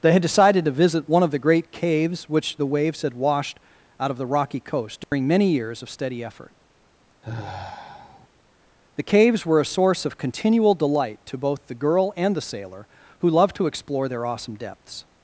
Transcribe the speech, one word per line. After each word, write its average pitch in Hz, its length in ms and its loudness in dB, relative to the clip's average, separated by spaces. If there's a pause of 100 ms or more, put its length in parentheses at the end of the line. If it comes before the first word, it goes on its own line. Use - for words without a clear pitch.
They 160 120 6
had 185 80 6
decided 190 440 4
to 151 60 2
visit 156 360 2
one 165 140 4
of 175 80 2
the 143 100 -2
great 165 320 2
caves 165 560 -2
which 151 300 -2
the 147 80 -2
waves 147 380 -2
had 139 100 -4
washed 143 460 -2 (400)
out 135 120 -2
of 123 60 -6
the 131 80 -6
rocky 135 340 -2
coast 117 400 -8
during 135 280 -2
many 190 240 4
years 117 320 -4
of 120 60 -16
steady 123 340 -8
effort. - 320 -16 (2500)
The - 80 -8
caves 214 420 4
were 160 160 4
a 139 60 0
source 185 400 0
of - 120 -6
continual 214 580 2
delight 143 500 -2
to 135 100 -10
both 139 300 -4
the 123 80 -10
girl 170 400 0
and 190 220 0
the 143 60 -4
sailor, 98 440 -12 (320)
who 175 120 2
loved 175 260 4
to 180 100 0
explore 135 400 -4
their 120 200 -4
awesome 117 280 -8
depths. - 520 -14 (160)